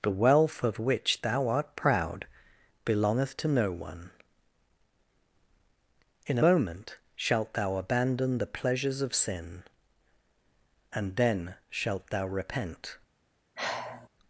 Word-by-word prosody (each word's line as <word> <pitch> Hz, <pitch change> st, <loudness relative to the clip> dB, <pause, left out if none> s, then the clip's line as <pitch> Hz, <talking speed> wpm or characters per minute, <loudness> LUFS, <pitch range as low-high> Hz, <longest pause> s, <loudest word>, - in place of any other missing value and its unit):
The 105 Hz, -, +2 dB
wealth 140 Hz, +11 st, +5 dB
of 110 Hz, -4 st, 0 dB
which 130 Hz, +4 st, +2 dB
thou -, -, 0 dB
art -, -, -1 dB
proud -, -, +1 dB, 0.6 s
belongeth 110 Hz, +5 st, +1 dB
to -, -, -2 dB
no 120 Hz, -10 st, +2 dB
one. 85 Hz, +1 st, -11 dB, 2.2 s
In 120 Hz, -, 0 dB
moment 130 Hz, -, +3 dB, 0.2 s
shalt 110 Hz, -1 st, 0 dB
thou 95 Hz, -4 st, -1 dB
abandon 125 Hz, +5 st, 0 dB
the -, -, -4 dB
pleasures 135 Hz, +1 st, -1 dB
of 130 Hz, -, -2 dB
sin, 90 Hz, -3 st, 0 dB, 1.3 s
and 95 Hz, -3 st, -4 dB
then 95 Hz, -7 st, +1 dB
shalt 95 Hz, -1 st, -3 dB
thou 95 Hz, -2 st, -2 dB
repent. 95 Hz, 0 st, -6 dB
110 Hz, 105 wpm, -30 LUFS, 95-130 Hz, 2.2 s, wealth